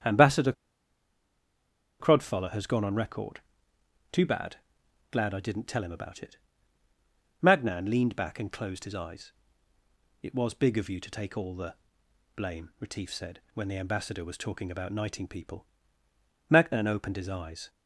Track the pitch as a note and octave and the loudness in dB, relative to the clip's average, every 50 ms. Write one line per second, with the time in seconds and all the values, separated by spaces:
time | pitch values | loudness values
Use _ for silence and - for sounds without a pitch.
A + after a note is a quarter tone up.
0 | - A#2 G#2 A#2 C#3+ C#3 C#3 - C3+ C3 A#2+ _ _ _ _ _ _ _ _ _ | 0 2 8 8 8 8 8 2 0 0 -2 _ _ _ _ _ _ _ _ _
1 | _ _ _ _ _ _ _ _ _ _ _ _ _ _ _ _ _ _ _ _ | _ _ _ _ _ _ _ _ _ _ _ _ _ _ _ _ _ _ _ _
2 | - - D#3 C#3 - - - F#2+ F#2 F2+ - G#2+ G2 - A#2 A2+ G#2 G2+ G2 A2 | 6 6 6 6 6 -2 -2 -2 -2 -2 -4 -4 -2 0 0 0 2 0 0 -2
3 | G#2+ - - G#2+ G#2 G2+ - - _ _ _ _ _ _ _ _ _ _ _ _ | -2 -2 -6 -8 -8 -8 -12 -16 _ _ _ _ _ _ _ _ _ _ _ _
4 | _ _ - F3 F#3 C#3 A2 - F2 - - - _ _ _ _ _ _ _ _ | _ _ 2 2 4 4 2 -4 -4 -10 -12 -16 _ _ _ _ _ _ _ _
5 | _ _ - A#2+ G#2+ G#2 G2 F#2+ F2+ G#2+ G2+ G#2 A2 - - A#2+ G2 E2+ E2+ D#2+ | _ _ 0 2 2 2 -2 -2 -4 -4 -4 -4 -6 -4 -4 -4 -4 -4 -8 -10
6 | - - F2+ - - - - _ _ _ _ _ _ _ _ _ _ _ _ _ | -10 -12 -10 -14 -16 -16 -16 _ _ _ _ _ _ _ _ _ _ _ _ _
7 | _ _ _ _ _ _ _ _ - F3+ F#3+ D#3 B2 A2 F2+ F2 F#2+ G#2 A#2 B2 | _ _ _ _ _ _ _ _ 8 8 8 8 4 -2 -2 0 0 2 2 4
8 | B2 A#2+ G2 - F#2+ D#2 - - G#2+ G2 - - A2+ G2 F#2+ - - G2+ G2+ F#2+ | 4 2 2 -2 -6 -4 -4 -8 -8 -8 -6 -8 -8 -8 -8 -8 -10 -10 -8 -8
9 | E2+ E2 E2+ - - - _ _ _ _ _ _ _ _ _ _ _ _ _ _ | -8 -8 -12 -16 -18 -20 _ _ _ _ _ _ _ _ _ _ _ _ _ _
10 | _ _ _ _ - - - B2+ A#2+ A2+ - _ C#3 B2+ G#2+ A2+ F#2+ - F#2+ F2+ | _ _ _ _ -12 -4 -2 0 0 0 2 _ 4 4 4 2 -2 -2 -6 -8
11 | - - - - G#2 G2 - A2 G2 F#2 F2+ F2+ F2+ E2+ - _ _ _ _ _ | -8 -10 -8 -8 -8 -6 -6 -6 -6 -6 -6 -6 -8 -8 -10 _ _ _ _ _
12 | _ _ _ _ _ _ _ - G2+ F#2 E2+ E2 D#2+ D#2+ _ _ - - - A2+ | _ _ _ _ _ _ _ -6 -6 -4 -6 -8 -10 -14 _ _ -12 -8 -8 -8
13 | F#2 - - - F#2 E2+ F2 - _ _ _ A#2 G#2 G2 G2 F#2+ F#2 F#2 G#2+ G2+ | -8 -8 -8 -10 -10 -10 -12 -16 _ _ _ -6 -4 -2 -2 -4 -2 -2 -2 -2
14 | - - G#2 F#2 E2+ E2+ E2+ - - A2 F#2+ - G#2 F2 F2 F#2+ F#2 F#2 G2+ G#2+ | -2 -6 -8 -8 -8 -8 -10 -8 -6 -8 -6 -6 -6 -6 -6 -6 -6 -6 -4 -4
15 | G#2+ G#2 - - F#2+ - - F2+ E2 - - F#2 - _ _ _ _ _ _ _ | -4 -4 -6 -8 -10 -10 -10 -12 -10 -10 -14 -14 -14 _ _ _ _ _ _ _
16 | _ _ _ _ _ _ _ _ _ _ D3+ E3 E3 - C3+ A2+ G#2 G#2+ G#2+ G2+ | _ _ _ _ _ _ _ _ _ _ 8 8 8 6 0 0 0 0 0 -2
17 | - G2+ F#2+ F#2+ F2+ F#2+ F#2+ F2+ E2 E2 E2 - - - _ _ _ | -4 -6 -6 -6 -6 -6 -6 -8 -8 -10 -12 -14 -16 -18 _ _ _